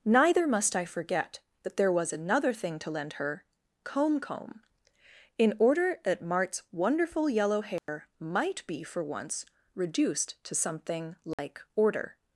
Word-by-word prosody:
Neither 310 - +7
must 210 -5 +3
I 180 -1 +1
forget 170 -1 -3 0.2
that - - -8
there 195 -2 +5
was 170 -2 +1
another 230 - +2
thing 180 -8 -6
to 160 - -7
lend 155 -1 -5
her 145 +4 -5 0.4
comb 295 +1 +1
comb, - - -10 0.8
in 225 -3 +6
order 335 +10 +5
that 180 -3 0
Mart's 180 +1 0
wonderful 310 - +1
yellow 210 -3 +2
hair 170 -7 -7
might 200 - -2
be - - -7
for - - -5
once - - -5 0.3
reduced 185 - 0
to - - -7
something 165 +1 -2
like 150 -3 -8
order. 215 -1 +2
195 Hz, 145 wpm, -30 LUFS, 165-270 Hz, 0.8 s, Neither